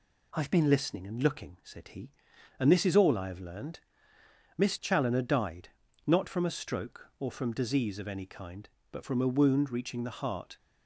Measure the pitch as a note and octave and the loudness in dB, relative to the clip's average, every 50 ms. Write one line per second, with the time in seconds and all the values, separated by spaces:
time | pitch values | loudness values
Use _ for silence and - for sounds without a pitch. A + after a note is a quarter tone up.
0 | _ _ _ _ _ _ - E3 C#3+ - - F3 D#3 C#3+ C#3+ C3+ - - - - | _ _ _ _ _ _ -4 -4 -2 2 4 4 6 6 4 4 2 -4 -8 -10
1 | F#2 G2 A2 A#2+ C3+ D3 C#3 - - - F2+ _ _ - - - - - - F#2 | -8 -8 -4 0 0 0 0 0 -12 -14 -14 _ _ -18 -16 -16 -16 -12 -12 -12
2 | A2 C#3 _ _ _ _ _ - - - _ - C3 C#3 F3 F3 - F#3+ D3+ G3+ | -12 -12 _ _ _ _ _ -20 -20 -20 _ 2 6 6 6 6 6 4 6 6
3 | G3 E3 A#2+ G2 F#2 F#2+ F2+ F2+ F#2 F2 F2 G2 A#2+ D#3+ E3 - _ _ _ _ | 6 6 4 2 -2 -6 -6 -8 -10 -10 -8 -8 -8 -10 -12 -14 _ _ _ _
4 | _ _ _ _ - - _ _ _ _ _ - F#3+ G3+ - - - - G3 D#3+ | _ _ _ _ -20 -20 _ _ _ _ _ 0 0 0 0 -6 -2 0 2 2
5 | C3 A#2+ A#2+ B2+ B2 - D3 B2 G#2+ F2 E2 F2 - - _ _ _ _ _ _ | 2 2 2 0 2 2 0 0 0 -2 -6 -10 -16 -20 _ _ _ _ _ _
6 | _ - D#3+ F#3 - - - F#3 F3 E3+ E3+ - - - B2 F#2 F#2+ B2+ _ - | _ 2 2 2 2 -2 -2 -2 -2 -2 -4 -6 -8 -4 -4 -4 -4 -6 _ -20
7 | - _ _ _ C#3 B2 - - C3+ A#2+ A2+ C3+ B2+ A2 C3+ C#3+ A#2+ G#2+ F#2+ G2+ | -20 _ _ _ -8 -8 -6 -4 -4 -4 -2 -4 -4 0 0 0 0 -2 -4 -6
8 | G2 G#2 G2 G2 F#2+ - - - F#2+ F2 F2+ G2+ G#2+ - _ _ _ _ - - | -8 -6 -6 -8 -8 -10 -12 -14 -12 -12 -12 -14 -16 -18 _ _ _ _ -12 -12
9 | - - C3+ B2 C3 B2+ B2+ C#3 D3 C#3 C3+ C#3 C#3+ C3+ A#2+ A#2+ B2 - - A#2+ | -6 -4 -2 0 0 0 2 4 4 4 4 2 0 0 -2 -6 -6 -6 -6 -6
10 | A#2+ A#2+ - - - B2+ G2 F2 - _ - _ _ _ _ _ _ | -6 -8 -8 -6 -6 -4 -4 -6 -8 _ -20 _ _ _ _ _ _